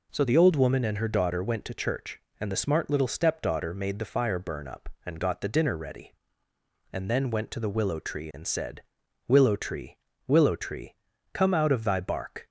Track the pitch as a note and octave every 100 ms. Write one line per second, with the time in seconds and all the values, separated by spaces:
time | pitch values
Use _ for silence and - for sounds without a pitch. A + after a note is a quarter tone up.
0 | _ - C3 C3+ F3+ D#3 B2+ C3 A#2 G#2+
1 | A2 G#2+ F2+ F2 G#2 A#2 - B2 - E2+
2 | - - _ _ G#2 F#2+ - D#3 - C#3+
3 | C3 - E3 - F#2+ D#2+ E2 F#2+ G2 G2+
4 | A2 B2 A#2+ F#2 F2+ D2+ C#2 - - -
5 | - D#2+ F#2 F2 G2+ D3+ D#3 E2 D2+ A#1
6 | - _ _ _ _ _ _ _ _ F#2+
7 | F#2+ B2 C3+ A2 A2 - A2 G#2 G2+ D#2+
8 | - D2+ D#2 D2+ E2 - C2 - _ _
9 | _ _ - C#3 B2+ G2+ - D#2 B1+ _
10 | _ _ - D3+ C3+ E2+ - C#2+ A#1 _
11 | _ _ _ - F#3+ F3 D3+ B2 A2 F#2+
12 | F2+ D#2 - - -